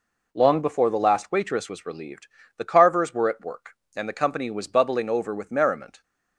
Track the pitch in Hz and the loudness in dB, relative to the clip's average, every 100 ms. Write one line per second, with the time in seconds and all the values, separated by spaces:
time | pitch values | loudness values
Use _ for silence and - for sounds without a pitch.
0 | _ _ _ 110 131 156 147 - 117 107 | _ _ _ 2 4 4 -2 0 0 2
1 | 107 104 - 190 196 120 - 95 87 80 | 2 2 0 -4 -2 -6 -6 -12 -12 -12
2 | 76 71 - _ - - - 170 175 170 | -14 -16 -20 _ -20 -14 2 6 6 4
3 | 165 120 113 - 85 - - _ _ - | -4 -2 -2 -2 -10 -14 -20 _ _ -8
4 | 107 - 147 143 123 104 95 127 127 123 | -8 -2 -4 -2 -6 -8 0 2 2 -2
5 | 110 117 110 104 101 131 151 82 65 - | -2 -2 -2 -8 -6 0 0 -2 -12 -20
6 | _ _ _ | _ _ _